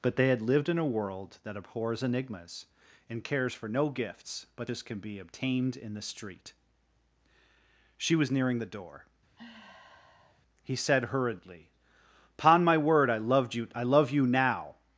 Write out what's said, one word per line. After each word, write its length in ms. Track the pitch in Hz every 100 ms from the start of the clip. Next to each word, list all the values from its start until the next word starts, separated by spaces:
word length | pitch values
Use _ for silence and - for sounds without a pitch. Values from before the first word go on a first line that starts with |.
But 140 | 127
they 140 | 127 131
had 120 | 123
lived 280 | 110 143 151
in 100 | 170
a 60 |
world 520 | 156 110 101 95 95 -
that 140 | 110 101
abhors 460 | 87 117 113 113
enigmas, 640 | 131 123 131 95 85 - - _ _ _ _
and 140 | 117
cares 280 | - 143 127
for 140 | - 110
no 220 | 120 151
gifts 580 | 127 107 - - - -
but 160 | - 120
as 140 | 117
can 180 | - 107
be 180 | 107 101
obtained 600 | 90 - 131 127 127 120
in 160 | 113
the 80 | 104
street. 500 | - - 104 87 - _ _ _ _ _ _ _ _ _ _ _ _ _ _ _
She 180 | -
was 160 | 165 135
nearing 300 | 135 127 120
the 60 | 104
door. 400 | 104 87 69 - _ _ _ 233 226 - - - - - - _ _ _ _
He 140 | - 131
said 300 | - 135 113
hurriedly: 640 | 135 123 95 92 85 80 _ _ _ _ _ _ -
Pon 280 | 156 170
my 140 | 170 160
word, 320 | 151 156 131
I 80 | 110
loved 360 | 110 135 120 120
you 100 | 113
I 80 | 120
love 300 | 123 143 135
you 120 | 143
now. 520 | 123 131 131 98 76 - _